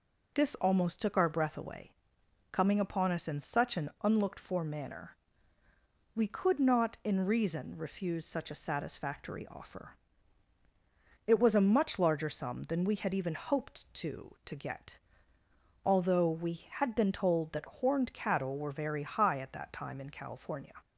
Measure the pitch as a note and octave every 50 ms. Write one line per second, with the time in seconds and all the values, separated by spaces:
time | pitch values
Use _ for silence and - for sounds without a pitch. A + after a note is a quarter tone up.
0 | _ _ _ _ _ _ _ - D4 - - - - F#3 F#3+ F#3 F3 F3 - -
1 | - G3+ - G3 F3 D#3+ D3+ D#3+ D#3 D3 - C#3+ - - - - - - _ _
2 | _ _ _ _ _ _ _ _ _ _ - - F#3+ G3 G#3 G#3 G3 - - G3
3 | F#3 F#3 F3 E3+ - - D3 D3 - - - A#3 B3 - - E3+ D3 C#3+ - _
4 | - G#3+ A3 G#3+ G3+ F#3+ - - - - F#3 F3 D#3+ D#3 D3+ D3+ C#3 B2+ - E2
5 | - E3+ - _ _ _ _ _ _ _ _ _ _ _ _ _ _ _ _ _
6 | _ _ _ A3+ A3+ G3+ - - - F#4 F#4 C#4+ C4+ B3+ B3+ A#3+ A#3 A3 - _
7 | _ G#3+ G3 F#3+ F#3 F#3 A3 A#3 A3 F3 C#3+ D3+ - - F3 D#3+ D#3+ - - -
8 | G3 F3 E3+ E3 D#3 - - E3 - - D3 - - - D3+ D3 D#3 D#3 - -
9 | - C#3+ C#3+ - - - - - - - - - - - - - - - - _
10 | _ _ _ _ _ _ _ _ _ _ _ _ _ _ _ _ _ _ _ _
11 | _ _ _ _ _ - A3+ F#3+ A#3+ A#3 F#3+ G#3 G3 G3 G#3+ C4+ D#4+ - - -
12 | F3+ D#3+ D#3 D3 D#3 D3+ - - D3 B2 B2 B2+ C#3+ C#3+ E3 E3+ F3+ G3 G#3+ -
13 | - F#3+ F3+ G3 F3 F3 D#3 - - - C#4 C#4 - - _ - - _ _ -
14 | - D#3 A#2+ - - - - _ _ - D#3 C#3 - C#3 - - _ - - -
15 | _ _ _ _ _ _ _ _ _ _ _ _ _ _ _ _ _ G3 G3 F#3+
16 | F3 F#3 F3+ F3 F3 E3 D#3+ D#3+ E3+ E3+ E3+ - - - - - C#4 B3+ G#3+ -
17 | G#3+ F#3+ F#3+ - - F3+ E3+ E3 D#3+ D#3+ - D3+ - - - - - B3+ C#4 C#4
18 | B3+ - - - - A3 F#3 C#3+ C3+ C3 C3+ C#3+ D3 D3 C3+ - D3+ D#3 D3+ D3
19 | C#3+ - - - G#3+ F#3+ D3 C3+ C3 - - D3 C#3+ - - - D3 C3+ B2+ C3+
20 | C3+ C#3 - - C3+ B2+ A#2 B2 - - D#3 C#3 - - - - _ _ _